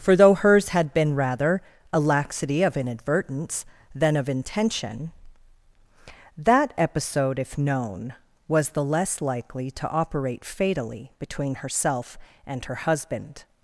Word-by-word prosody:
For 190 -1 +6
though 195 +1 +10
hers 205 +1 +6
had 165 -5 0
been 155 -2 +3
rather 140 +6 +1 0.3
a 160 - +4
laxity 150 +2 +1
of 190 - +2
inadvertence 140 +4 -3 0.3
than 150 +2 +2
of 140 -2 -2
intention, 140 - -3 1.2
that 250 - +4
episode, 145 -4 0
if 130 0 -5
known, 130 - -3 0.3
was 155 -3 +2
the 150 - -2
less 160 +7 -1
likely 130 -1 -5
to 135 - -7
operate 150 -6 -3
fatally 135 - -4
between 140 -2 -5
herself 130 -2 -2 0.3
and 130 -4 -8
her 130 - -8
husband. 155 -2 -4
145 Hz, 130 wpm, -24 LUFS, 130-165 Hz, 1.2 s, though